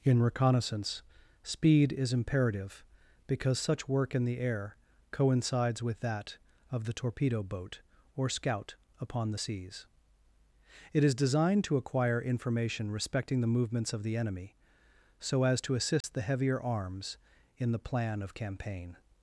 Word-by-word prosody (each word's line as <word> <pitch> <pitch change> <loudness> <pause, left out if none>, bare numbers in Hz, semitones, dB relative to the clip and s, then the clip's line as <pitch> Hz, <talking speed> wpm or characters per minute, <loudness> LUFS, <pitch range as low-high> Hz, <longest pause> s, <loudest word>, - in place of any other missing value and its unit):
In 130 -4 +7
reconnaissance, 120 -3 +2 0.4
speed 150 -3 +6
is 130 -2 -1
imperative, 115 -5 0 0.4
because 130 -2 +1
such 155 -2 0
work 135 0 +1
in 125 -2 +2
the 120 0 -2
air 105 -6 -3 0.4
coincides 125 -3 +2
with 115 -4 -3
that 110 -4 -5 0.3
of 120 -4 -3
the 120 - -3
torpedo 120 -1 -1
boat 95 -1 -9 0.3
or 135 -1 0
scout 125 - -2 0.3
upon 115 -3 -3
the 105 - -5
seas. 100 -2 -7 1.1
It 150 - +5
is 145 -3 +6
designed 155 - +4
to 150 - +1
acquire 120 -2 +1
information 115 -3 -1
respecting 130 +5 -1
the 115 - +1
movements 120 -1 +1
of 110 -3 -4
the 110 0 -2
enemy, 100 -3 -4 0.6
so 130 -1 +1
as 130 -1 +4
to 135 - 0
assist 145 +5 0
the 130 - -3
heavier 135 -1 0
arms 95 -6 -4 0.4
in 120 -2 0
the 115 - -2
plan 110 -4 -3
of 95 - -10
campaign. 95 -4 -8
120 Hz, 145 wpm, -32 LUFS, 110-130 Hz, 1.1 s, In